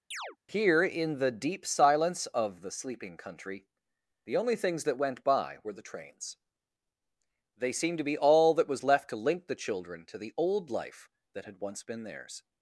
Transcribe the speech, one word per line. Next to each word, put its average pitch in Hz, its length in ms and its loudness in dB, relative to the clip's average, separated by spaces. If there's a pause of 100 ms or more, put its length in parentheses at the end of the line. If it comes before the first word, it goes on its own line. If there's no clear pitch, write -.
(500)
Here 185 320 4
in 160 380 0
the 131 100 4
deep 139 340 -4
silence 156 600 4
of 101 360 -2
the 95 100 -10
sleeping 110 460 -10
country 95 480 -12 (600)
the 117 100 -2
only 226 200 0
things 170 260 -2
that 131 160 0
went 135 240 -4
by 92 400 2
were 107 120 -8
the - 160 -16
trains. - 480 -14 (1160)
They 123 160 -2
seemed 170 260 -2
to 151 60 -4
be 147 140 -2
all 156 380 6
that 160 100 2
was 135 160 -4
left 139 280 4
to 123 60 -6
link 147 300 -2
the - 80 -4
children 87 520 -6
to - 100 -16
the 104 220 -12
old 180 320 -2
life 87 400 -6 (240)
that 98 100 -10
had 104 160 -14
once 101 240 -8
been 113 200 -10
theirs. 71 400 -14 (180)